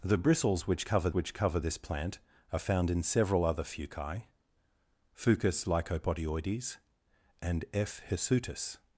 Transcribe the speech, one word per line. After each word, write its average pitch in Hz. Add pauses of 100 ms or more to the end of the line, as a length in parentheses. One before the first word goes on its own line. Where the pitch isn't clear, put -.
The 95
bristles 107
which 92
cover 90
which 85
cover 87
this 78
plant 78 (320)
are 85
found 90
in 87
several 95
other 82
fuci.( 76 (920)
Fucus 101
lycopodioides, 85 (640)
and 87
F. 104
hirsutus.) - (180)